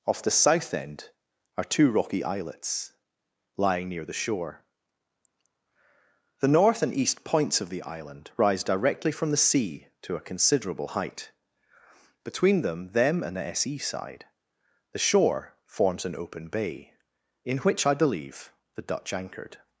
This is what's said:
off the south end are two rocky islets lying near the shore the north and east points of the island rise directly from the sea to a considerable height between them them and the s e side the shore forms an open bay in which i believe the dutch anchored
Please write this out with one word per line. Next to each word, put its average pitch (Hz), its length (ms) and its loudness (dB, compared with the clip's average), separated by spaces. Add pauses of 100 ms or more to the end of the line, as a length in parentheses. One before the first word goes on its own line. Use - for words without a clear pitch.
off - 160 -2
the 107 80 0
south 160 420 2
end 73 360 -8 (480)
are 92 60 -2
two 147 280 4
rocky 98 320 0
islets 85 720 -6 (600)
lying 92 320 2
near 85 160 -6
the - 100 -8
shore 87 480 -4 (1800)
the 135 80 2
north 185 340 6
and 135 100 0
east - 320 -2
points - 380 0
of 92 80 -6
the 90 140 -8
island 73 520 -12
rise 101 280 4
directly 113 480 0
from 156 180 -2
the 143 140 2
sea 104 440 0 (140)
to - 140 -6
a 78 120 -8
considerable 90 600 0 (120)
height - 300 -6 (960)
between 180 400 2
them 90 300 -4
them 139 280 4
and 90 160 -6
the 90 80 -4
s 90 220 -4
e 143 100 -6
side - 480 -8 (680)
the - 140 -4
shore 110 480 2 (140)
forms 92 360 0
an 85 120 -4
open 82 320 -10
bay 82 460 -6 (520)
in 127 140 -2
which 202 260 0
i 147 80 4
believe 107 580 0 (220)
the - 80 -8
dutch - 320 -6
anchored - 440 -10 (240)